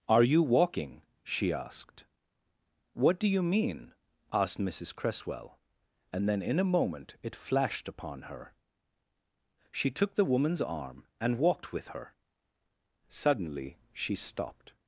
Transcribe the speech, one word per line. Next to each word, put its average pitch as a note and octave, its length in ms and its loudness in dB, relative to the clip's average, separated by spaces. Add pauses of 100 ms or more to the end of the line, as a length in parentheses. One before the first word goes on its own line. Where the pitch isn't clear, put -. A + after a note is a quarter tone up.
"Are A#2 160 8
you C#3+ 180 6
walking?" A#2 640 2 (200)
she - 300 0
asked. - 520 -8 (880)
"What D#3+ 260 4
do G#3+ 80 2
you F#3+ 160 2
mean?" D3 500 -2 (400)
asked G2+ 260 2
Missus F#2 320 -2
Cresswell, C2+ 680 -4 (520)
and G2 160 0
then G#2 140 2
in A#2+ 180 0
a F#3+ 140 0
moment F#2 480 -2
it A#2 140 -8
flashed - 520 -2
upon C#2+ 360 -10
her. B1 300 -12 (1200)
She - 200 -2
took - 240 -2
the G3+ 100 4
woman's D3 360 2
arm C#2+ 460 -6 (120)
and A#2 200 0
walked E3 320 0
with - 180 -6
her. - 280 -12 (920)
Suddenly D2+ 680 -2 (160)
she - 220 -4
stopped. - 580 -6 (140)